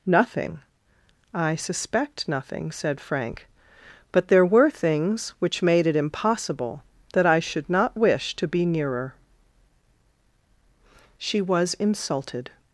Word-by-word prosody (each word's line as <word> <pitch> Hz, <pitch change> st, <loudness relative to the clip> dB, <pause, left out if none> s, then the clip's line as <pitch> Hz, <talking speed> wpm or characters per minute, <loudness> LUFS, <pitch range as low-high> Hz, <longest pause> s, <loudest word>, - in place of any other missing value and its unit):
"Nothing 205 Hz, +5 st, +1 dB, 0.7 s
I 160 Hz, -3 st, -1 dB
suspect 205 Hz, -, -3 dB
nothing," 145 Hz, +1 st, -5 dB
said 150 Hz, -3 st, -4 dB
Frank. 135 Hz, -6 st, -6 dB, 0.6 s
"But 180 Hz, 0 st, +3 dB
there 185 Hz, -2 st, +8 dB
were 240 Hz, +11 st, +7 dB
things 170 Hz, -, -1 dB
which 180 Hz, +3 st, -1 dB
made 170 Hz, -1 st, +4 dB
it 160 Hz, -2 st, +2 dB
impossible 150 Hz, -, -2 dB, 0.3 s
that 185 Hz, -1 st, +3 dB
I 160 Hz, -1 st, +6 dB
should 160 Hz, -2 st, -5 dB
not 190 Hz, +4 st, +1 dB
wish 225 Hz, -, +2 dB
to 180 Hz, -, -2 dB
be 175 Hz, +1 st, 0 dB
nearer. 135 Hz, -6 st, -2 dB, 2.0 s
She 210 Hz, -3 st, -1 dB
was 180 Hz, -1 st, +1 dB
insulted." 150 Hz, -, -3 dB
170 Hz, 120 wpm, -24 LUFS, 150-195 Hz, 2.0 s, there